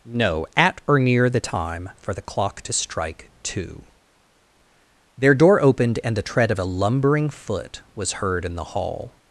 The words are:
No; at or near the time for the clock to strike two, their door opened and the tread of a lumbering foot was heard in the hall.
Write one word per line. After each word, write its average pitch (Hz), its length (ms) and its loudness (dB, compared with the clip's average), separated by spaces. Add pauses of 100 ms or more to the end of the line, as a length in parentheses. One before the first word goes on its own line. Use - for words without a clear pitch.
No; 110 440 0 (100)
at - 300 2
or 143 120 4
near 123 300 4
the 120 100 0
time 85 500 -6 (120)
for 101 140 -8
the - 80 -12
clock - 400 -6
to - 100 -12
strike - 600 -6 (120)
two, - 400 -10 (1300)
their 135 160 6
door 165 280 6
opened 120 440 4
and 113 100 0
the 104 60 0
tread 113 300 0
of 98 80 0
a 92 40 -2
lumbering 135 680 0
foot - 520 -8 (140)
was 101 280 -6
heard 92 240 -2
in 85 120 -6
the 82 180 -10
hall. 87 400 -8 (160)